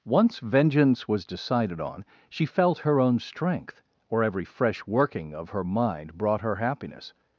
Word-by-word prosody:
Once 225 Hz, +4 st, +4 dB
vengeance 135 Hz, +1 st, +4 dB
was 105 Hz, -4 st, -1 dB
decided 95 Hz, -1 st, -2 dB
on, -, -, -7 dB, 0.3 s
she 160 Hz, -, -1 dB
felt 180 Hz, +1 st, +2 dB
her 150 Hz, -2 st, +3 dB
own 125 Hz, -2 st, +4 dB
strength, 175 Hz, +10 st, -5 dB, 0.3 s
or 115 Hz, 0 st, +2 dB
every 100 Hz, -5 st, -1 dB
fresh -, -, -1 dB
working 75 Hz, -1 st, 0 dB
of 85 Hz, +2 st, -10 dB
her 100 Hz, -2 st, -4 dB
mind 90 Hz, -6 st, -2 dB
brought 105 Hz, +2 st, 0 dB
her 110 Hz, -2 st, -2 dB
happiness. 125 Hz, +5 st, -5 dB
115 Hz, 160 wpm, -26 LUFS, 95-140 Hz, 0.3 s, Once